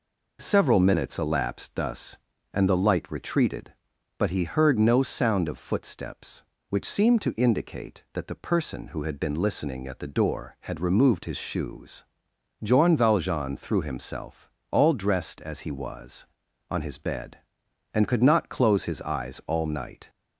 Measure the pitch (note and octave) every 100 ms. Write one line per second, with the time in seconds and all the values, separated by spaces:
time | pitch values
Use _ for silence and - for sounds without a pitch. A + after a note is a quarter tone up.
0 | _ _ _ _ - G3+ D3+ G#2 F#2+ F2
1 | C2+ - D2+ D#2 B1 - - - C#2+ A#1
2 | - - _ _ _ G2 F#2+ F#2 G#2 F#2
3 | - D2 - D3 A#2+ A1+ - _ _ _
4 | _ _ G2 F#2 E2+ - D#3 A#2 A2 B2
5 | C3 - A#2+ G2+ E2 C#2+ - G#2+ - -
6 | A#1+ - - - _ _ _ G2+ - -
7 | A3 A#3 - G#2+ B2 F#2+ - B1+ A1 -
8 | _ - - E2+ - E3+ - C2 A1+ D#2+
9 | D2+ D2 D#2+ D2 G2+ - D2 C2 C2 C2
10 | C#2+ F2+ G2 A#1 B1+ _ - E2 F2 G2
11 | C3+ F#2 - D2 - F#2 C2 A1+ A#1+ -
12 | _ _ _ _ _ _ G#2 B2 F3 D3
13 | A2+ G#2 E2+ D#2+ C2+ C2+ - G2+ D2+ B1+
14 | - B1+ G#1+ _ _ _ _ A2 D3+ B2+
15 | G2+ F#2 F2 - D#2 D2+ E2 C2+ B1 A1+
16 | A#1 - - _ _ _ _ F2 D2 C2+
17 | - B1+ A1+ - _ _ _ _ _ A2
18 | G#2 A#2 C3 D#3+ - - A#2+ G2+ - D2+
19 | D2+ C#2+ B1 C2 - E2 D#2 D2+ A1 G#1
20 | - _ _